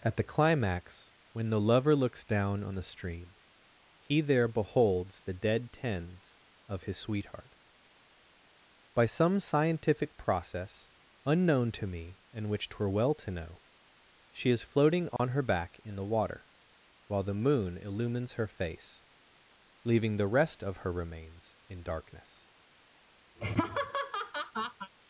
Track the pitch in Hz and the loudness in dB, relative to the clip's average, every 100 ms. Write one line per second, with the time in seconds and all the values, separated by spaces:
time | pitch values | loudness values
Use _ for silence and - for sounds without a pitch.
0 | 113 - - - 156 160 104 87 - - | 0 -2 -2 2 4 4 2 -2 -6 -20
1 | - - - 113 113 110 104 123 143 147 | -20 -20 -12 -6 0 2 6 4 6 4
2 | 123 - - 104 101 101 101 95 - - | 2 -2 -2 0 2 -2 -4 -6 -8 -8
3 | 90 85 87 - - - - - - _ | -8 -8 -12 -20 -20 -20 -20 -20 -20 _
4 | - 147 147 131 117 113 101 131 110 90 | 0 0 4 2 4 0 0 4 4 2
5 | 92 - - 92 107 113 123 - 127 92 | -2 -12 -10 -4 0 0 -4 -8 -4 -4
6 | 87 90 - - - - - 98 - 92 | -8 -14 -20 -20 -20 -20 -10 -8 -6 -8
7 | - 104 - - - - - - - - | -4 -6 -6 -14 -18 -20 -20 -20 -20 -20
8 | - - - - - - - - - - | -20 -20 -20 -20 -20 -20 -20 -20 -4 2
9 | 117 - 170 196 - 147 160 160 - 147 | 2 4 2 2 0 2 2 2 0 0
10 | - - - 92 - 90 95 - - - | -2 -4 0 0 -2 -8 -8 -14 -20 -20
11 | - - 139 165 180 135 120 - 101 87 | -20 -8 0 2 4 4 2 -2 -6 -6
12 | 85 92 - 113 107 104 - - 104 101 | -10 -16 -14 -8 -4 -4 -4 -4 0 2
13 | 123 156 - 90 82 85 - - - - | 0 0 -4 -8 -10 -16 -20 -20 -20 -20
14 | - - - - 127 117 - 143 151 175 | -20 -20 -20 -2 0 0 0 4 4 4
15 | 175 - 123 135 120 90 85 - 107 98 | -2 -2 0 0 0 0 -2 -12 -12 -8
16 | 98 110 92 - - - - - - _ | -2 0 0 -4 -14 -20 -20 -20 -20 _
17 | - 101 98 101 123 143 92 87 104 101 | -4 -2 0 0 2 2 0 -6 -6 -4
18 | 120 120 123 - 107 - 87 80 - - | -2 -2 -6 -4 -6 -4 -6 -6 -14 -20
19 | - - - - - - - - 117 117 | -20 -20 -20 -20 -20 -20 -20 -6 2 4
20 | 110 104 101 123 160 - 95 92 95 87 | 6 4 6 4 2 -2 -8 -4 -4 -4
21 | 82 82 80 85 - - - 92 85 80 | -4 -8 -14 -20 -20 -20 -16 -12 -6 -8
22 | - - - - - - - - - - | -8 -20 -20 -20 -20 -20 -20 -20 -20 -20
23 | - - - - - - 339 - 571 554 | -20 -20 -20 -8 -2 -2 -2 -4 -4 -4
24 | 554 403 466 294 320 226 226 - 190 - | -4 -6 -6 -8 -8 -6 -8 -8 -18 -18